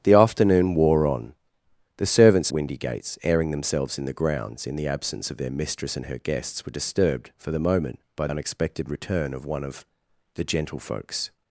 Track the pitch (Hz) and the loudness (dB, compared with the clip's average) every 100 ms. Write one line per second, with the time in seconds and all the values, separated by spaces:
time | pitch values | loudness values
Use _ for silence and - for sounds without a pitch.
0 | - 104 113 - 104 92 92 82 80 78 | 8 8 8 6 4 6 4 4 4 4
1 | 76 64 57 - _ _ _ _ _ - | 2 -2 -8 -18 _ _ _ _ _ -6
2 | 98 - 113 95 78 78 71 67 64 53 | 0 8 8 8 0 -4 -4 -6 -6 -8
3 | - - - 82 80 73 - 76 67 - | -10 -6 0 0 0 -4 -2 -2 -4 -6
4 | 67 67 80 71 55 58 - 73 73 71 | -8 -2 -2 -2 -6 -10 -8 -6 -4 -4
5 | - 52 - 64 65 67 76 - 69 - | -6 -10 -10 -8 -6 -4 -6 -6 -8 -8
6 | 65 62 - 69 - - - 71 - - | -8 -8 -4 -4 -6 -12 -12 -10 -6 2
7 | 90 65 - _ - 78 82 92 69 - | 2 0 -8 _ -6 -2 0 0 -2 -10
8 | _ - 73 73 - - 80 - 69 73 | _ -6 -4 -4 -8 -6 -6 -4 -8 -8
9 | - 90 71 65 71 73 69 67 - _ | -4 -4 -4 -8 -8 -6 -8 -12 -20 _
10 | _ _ _ - 78 82 76 67 - 53 | _ _ _ -10 -4 -4 -4 -8 -8 -10
11 | - - - _ _ | -8 -10 -10 _ _